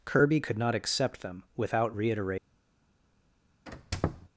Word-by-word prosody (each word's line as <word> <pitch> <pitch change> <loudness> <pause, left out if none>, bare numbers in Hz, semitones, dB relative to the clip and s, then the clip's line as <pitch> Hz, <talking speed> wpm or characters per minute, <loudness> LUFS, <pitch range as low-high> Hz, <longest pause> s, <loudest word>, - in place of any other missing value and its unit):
Kirby 150 +1 +5
could 120 -5 -4
not 120 0 +1
accept 105 - 0
them 90 +1 -10
without 115 -1 0
reiteration. 105 -2 -1
115 Hz, 95 wpm, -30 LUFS, 105-120 Hz, -, Kirby